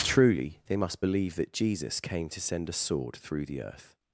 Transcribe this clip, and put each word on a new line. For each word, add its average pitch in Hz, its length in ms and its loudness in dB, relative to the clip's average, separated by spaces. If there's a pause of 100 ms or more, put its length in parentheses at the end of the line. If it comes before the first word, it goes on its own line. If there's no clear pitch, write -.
Truly 87 600 4
they 95 100 0
must 98 280 0
believe 95 360 0
that - 160 -2
Jesus 104 480 -2
came 82 300 -4
to - 100 -10
send 85 300 -4
a 85 40 -6
sword 65 440 -4
through 73 280 -4
the 69 160 -6
earth. - 360 -12 (180)